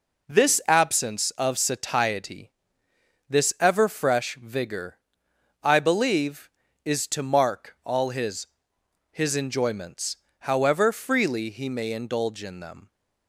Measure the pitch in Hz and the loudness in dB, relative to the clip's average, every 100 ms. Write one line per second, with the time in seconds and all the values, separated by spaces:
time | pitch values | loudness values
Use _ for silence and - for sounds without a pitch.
0 | _ _ - 151 285 - - 160 156 - | _ _ 2 4 4 2 4 4 4 0
1 | 120 107 - - 131 127 - 127 - 127 | -2 -4 -6 0 -2 0 -2 -4 -2 0
2 | 113 101 - 98 101 _ _ _ _ _ | 0 -2 -8 -16 -16 _ _ _ _ _
3 | _ _ _ 143 139 - 175 190 220 - | _ _ _ 2 2 2 2 4 0 2
4 | 139 123 - 135 117 127 117 101 90 _ | 0 0 -2 -12 -8 -6 -4 -6 -10 _
5 | _ _ _ _ _ _ 143 151 151 180 | _ _ _ _ _ _ 2 4 4 2
6 | 262 175 143 143 - _ _ _ - 143 | 2 0 -2 -8 -20 _ _ _ -4 -4
7 | - 147 135 139 127 101 - _ - 127 | -4 -6 2 2 2 -2 -14 _ -4 -2
8 | 131 127 113 92 - _ _ _ _ _ | -2 -2 -4 -6 -16 _ _ _ _ _
9 | _ - 156 139 135 127 123 107 87 - | _ -4 -2 -2 -2 -2 -2 -2 -10 -8
10 | - - _ _ - 135 135 151 214 220 | -10 -10 _ _ -2 2 2 4 2 0
11 | - 262 190 117 110 104 135 123 113 113 | -2 0 2 -2 -4 -6 -6 -4 -4 -6
12 | 117 120 113 107 101 90 85 85 95 _ | -4 -2 -2 -4 -12 -12 -16 -18 -20 _
13 | _ _ | _ _